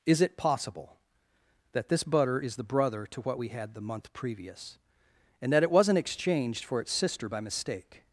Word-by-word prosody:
Is 160 +1 +6
it 185 - +3
possible - - -2 0.8
that - - -3
this 165 -1 +3
butter 140 -5 +3
is 130 -5 -5
the - - -6
brother 130 -4 0
to 130 - -10
what 130 0 -3
we 120 -2 -5
had 110 -2 -9
the 110 - -12
month 110 0 -9
previous, 105 -7 -9 0.6
and 130 +1 -2
that 150 +1 +7
it 170 - +4
wasn't 195 +1 +7
exchanged 140 - -1
for 125 - -2
its - - -4
sister 170 - 0
by 110 -1 -5
mistake? 105 -1 -6
130 Hz, 190 wpm, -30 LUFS, 110-160 Hz, 0.8 s, that